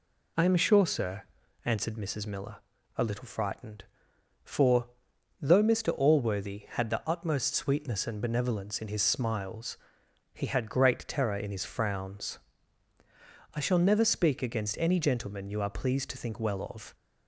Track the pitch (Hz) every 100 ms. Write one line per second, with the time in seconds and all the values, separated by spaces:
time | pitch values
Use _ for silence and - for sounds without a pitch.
0 | _ _ _ - 180 180 - 208 180 -
1 | 92 98 - _ _ _ 123 110 - 110
2 | 98 107 104 101 104 104 _ _ _ -
3 | 117 101 - - 101 - 110 104 - _
4 | _ _ _ _ - - 131 123 - _
5 | _ _ _ _ 139 190 214 226 - -
6 | 139 156 117 104 98 101 - - 113 113
7 | - 170 165 143 - - - 143 - 104
8 | - 107 113 117 123 107 98 - 107 107
9 | - - 117 107 95 110 - - _ _
10 | _ _ _ - 139 131 110 127 131 120
11 | - - 120 101 104 95 - - 107 98
12 | 95 101 - - _ _ _ _ _ _
13 | _ _ - - - 156 - 180 180 208
14 | 226 - 165 131 123 123 107 - 165 180
15 | 147 123 107 101 98 104 101 - 127 135
16 | - - 120 107 110 98 95 110 - _
17 | _ _